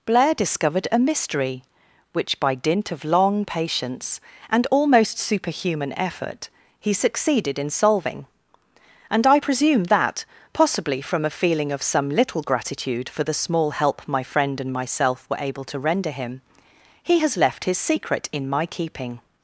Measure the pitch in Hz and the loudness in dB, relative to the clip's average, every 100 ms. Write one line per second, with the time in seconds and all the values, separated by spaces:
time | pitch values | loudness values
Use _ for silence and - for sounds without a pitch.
0 | - 240 285 320 196 - 156 170 - 240 | 4 4 4 2 -2 0 0 0 0 2
1 | 262 302 - 147 131 127 _ _ _ _ | 2 0 -2 -2 -2 -4 _ _ _ _
2 | _ 170 - - 139 131 151 185 - 147 | _ -4 -4 0 0 0 0 0 -2 -6
3 | 151 175 196 208 202 165 165 - 123 127 | 2 4 4 2 -2 -4 -2 -4 -4 -8
4 | - - - - - 233 240 277 294 247 | -10 -12 -14 -20 -2 0 4 2 6 6
5 | 220 - - 208 - - 185 156 143 - | 4 -2 -2 -2 -2 -4 -4 -2 -4 -4
6 | 180 - - - - _ _ _ 208 196 | -4 -4 -10 -10 -16 _ _ _ -4 0
7 | - - - 269 147 139 147 - 214 208 | 0 0 0 2 0 -4 -4 2 2 2
8 | - 143 139 _ _ _ _ _ _ _ | -2 -8 -16 _ _ _ _ _ _ _
9 | - 220 254 285 285 254 294 277 175 196 | -2 2 4 4 2 2 4 4 4 2
10 | 123 - - - - - 320 - 151 131 | 2 -2 -14 -20 -10 2 2 2 -2 -4
11 | - 170 151 - 180 156 147 139 - 156 | -2 -2 -2 0 0 2 0 -4 0 0
12 | 139 156 254 165 139 127 - - - 120 | 2 2 2 0 0 -2 -2 -6 -4 -4
13 | 131 - 156 151 - 165 151 135 147 - | -4 -4 -2 -2 0 2 0 2 0 0
14 | - 139 127 151 143 135 131 127 127 - | -4 -4 0 0 0 -2 -4 -4 -6 0
15 | 131 127 _ - 139 135 131 139 147 185 | 0 0 _ -4 -4 -6 -8 -4 0 0
16 | 175 135 120 131 _ _ _ _ _ _ | -2 -6 -8 -10 _ _ _ _ _ _
17 | - 339 302 180 135 - - 180 - 311 | 0 2 2 2 0 2 -4 -2 -2 -2
18 | - 143 - 147 135 139 165 - 165 - | -2 -4 -4 -6 -2 -2 -2 -6 -8 -6
19 | 123 120 _ _ | -8 -10 _ _